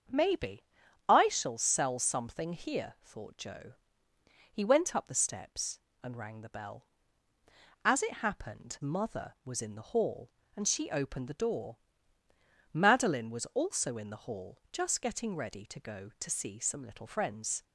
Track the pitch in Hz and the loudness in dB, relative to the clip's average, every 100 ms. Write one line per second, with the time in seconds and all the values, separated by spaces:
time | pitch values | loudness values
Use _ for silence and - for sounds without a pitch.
0 | - 269 359 359 95 101 _ _ - _ | 0 4 4 4 -2 -6 _ _ -20 _
1 | - 247 427 - 143 113 - - 139 123 | 8 10 10 4 -2 0 0 2 2 2
2 | - 135 120 - 165 175 - 247 113 - | 0 0 -4 -6 -6 -6 -4 -4 -4 -12
3 | - 113 104 - 107 92 - - _ _ | -16 -12 -12 -10 -10 -10 -14 -18 _ _
4 | _ _ _ - - - 208 294 349 - | _ _ _ -20 -12 -4 6 6 6 -2
5 | - - - 98 - - - - _ _ | -2 -2 0 -4 -10 -8 -8 -8 _ _
6 | 123 120 107 110 110 - 101 110 _ _ | -10 -8 -10 -10 -12 -10 -10 -12 _ _
7 | _ _ _ _ _ - - _ 214 269 | _ _ _ _ _ -20 -20 _ 2 2
8 | 440 - 214 - - 110 120 - 143 180 | 0 -2 -4 -4 -10 -12 -14 -6 -2 -2
9 | 220 - - - 127 120 107 104 - 233 | -2 -4 -8 -12 -8 -6 -6 -10 0 2
10 | 175 107 120 _ _ - 202 - 311 147 | 2 -2 -14 _ _ -4 0 0 0 -2
11 | 139 139 123 147 233 160 110 117 _ _ | -2 -4 -6 -2 -2 -2 -6 -14 _ _
12 | _ _ _ _ _ _ _ 151 202 247 | _ _ _ _ _ _ _ 6 8 8
13 | 190 135 113 117 - 247 370 - - 117 | 6 2 -2 -6 -2 0 0 0 -2 -4
14 | 107 104 - 101 92 - _ - 359 - | -6 -8 -6 -6 -8 -16 _ -4 -2 0
15 | 240 - 226 170 110 101 98 143 117 104 | -2 -2 -4 -2 -4 -8 -12 -12 -10 -10
16 | 98 - - - 117 104 - 147 117 - | -10 -10 -6 -4 -4 -4 -4 -4 -10 -12
17 | 113 - 175 107 110 - _ | -6 -2 -2 -2 -4 -6 _